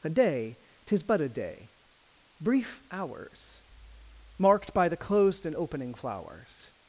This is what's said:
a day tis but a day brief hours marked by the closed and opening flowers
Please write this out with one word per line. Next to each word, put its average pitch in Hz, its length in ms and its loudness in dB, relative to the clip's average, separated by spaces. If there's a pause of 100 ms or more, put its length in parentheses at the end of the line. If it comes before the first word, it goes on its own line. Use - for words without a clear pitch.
a 160 60 -2
day 147 480 2 (280)
tis 196 180 0
but 208 180 2
a 139 80 0
day 110 440 -10 (680)
brief 226 500 0
hours - 760 -12 (720)
marked 196 340 4
by 180 160 4
the 165 100 0
closed 196 480 2
and 156 100 -4
opening 135 400 -6
flowers 95 800 -12 (180)